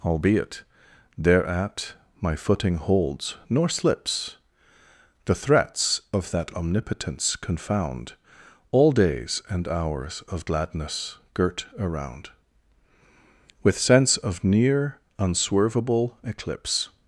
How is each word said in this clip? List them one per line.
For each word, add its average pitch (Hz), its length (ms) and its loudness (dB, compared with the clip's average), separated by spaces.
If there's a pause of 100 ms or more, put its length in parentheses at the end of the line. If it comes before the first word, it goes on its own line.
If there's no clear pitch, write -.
Albeit 85 600 0 (540)
thereat 90 760 0 (260)
my 82 160 -2
footing 92 400 0
holds, 78 640 -2 (120)
nor 156 200 2
slips, - 680 -2 (880)
The 92 100 2
threats - 680 0 (100)
of 98 200 -2
that 85 240 -4
Omnipotence - 800 -4
confound 80 800 -4 (580)
All 147 200 6
days 82 580 0
and 87 180 -2
hours 78 600 -4
of 85 180 -8
gladness, 78 720 -4 (160)
girt - 340 0 (120)
around 71 500 -6 (1300)
With 101 140 4
sense 131 400 4
of - 260 -4
near, 135 560 4 (200)
unswervable 117 1040 0
eclipse. - 680 -8 (160)